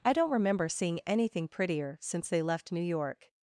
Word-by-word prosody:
"I 250 Hz, +2 st, +6 dB
don't 330 Hz, +1 st, +3 dB
remember 200 Hz, -8 st, +3 dB
seeing 170 Hz, 0 st, 0 dB
anything 205 Hz, -5 st, +1 dB
prettier 155 Hz, -5 st, -2 dB
since 170 Hz, -1 st, -3 dB
they 170 Hz, -2 st, +2 dB
left 165 Hz, +2 st, -2 dB
New 170 Hz, -1 st, -1 dB
York." 160 Hz, -5 st, -3 dB
175 Hz, 190 wpm, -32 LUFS, 165-200 Hz, -, I